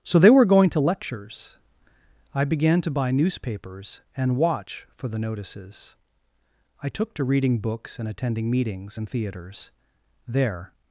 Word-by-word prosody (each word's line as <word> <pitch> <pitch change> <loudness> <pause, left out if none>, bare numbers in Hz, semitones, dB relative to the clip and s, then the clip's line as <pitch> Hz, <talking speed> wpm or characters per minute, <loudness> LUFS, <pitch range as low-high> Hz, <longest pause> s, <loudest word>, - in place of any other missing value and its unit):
So 175 - +3
they 185 +5 +11
were 260 +1 +9
going 195 -2 +7
to 155 - 0
lectures! 125 - -4 0.8
I 140 - +1
began 160 +4 +2
to 165 - -4
buy 135 -3 -1
newspapers 110 - -3 0.2
and 130 -1 0
watch 165 +2 -2
for 130 - -7
the 110 -2 -6
notices. 105 -3 -9 0.9
I 140 - -4
took 220 +8 -5
to 145 - -2
reading 135 -2 +1
books 110 +2 -7
and 115 - -5
attending 115 0 -4
meetings 110 -5 -3
and 110 -1 -7
theaters. 100 -5 -8 0.6
There 110 -8 -2
125 Hz, 150 wpm, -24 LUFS, 110-150 Hz, 0.9 s, they